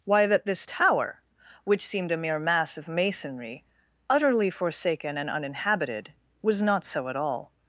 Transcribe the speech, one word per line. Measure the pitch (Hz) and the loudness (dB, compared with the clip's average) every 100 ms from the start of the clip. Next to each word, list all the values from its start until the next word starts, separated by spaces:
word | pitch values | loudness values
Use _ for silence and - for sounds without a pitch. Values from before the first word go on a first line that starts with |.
Why, | - 208 208 | 4 4 6
that | 202 | 4
this | 202 185 - | 2 -2 -2
tower, | - 359 180 117 - _ _ - - | 2 2 4 0 -6 _ _ -20 -12
which | - 196 - | 0 0 2
seemed | 202 175 | -2 -2
a | 165 | -2
mere | 160 156 | -2 -2
mass | 156 165 165 - | 2 2 0 -4
of | 151 | -4
masonry, | 165 196 - 147 127 117 123 _ _ _ _ - | -2 0 0 -4 -8 -12 -14 _ _ _ _ 0
utterly | 285 285 240 196 | 2 4 4 2
forsaken | - 175 - 185 160 147 143 | 0 -2 0 0 -2 -4 -6
and | 147 | -4
uninhabited, | 151 139 143 202 208 139 110 - _ _ _ | -4 -6 -4 -2 -2 -2 -6 -10 _ _ _
was | 208 202 | 0 2
not | 208 202 | 2 2
so | - 156 127 | 0 -2 -4
at | 131 | -4
all. | 147 123 - _ | -2 -4 -6 _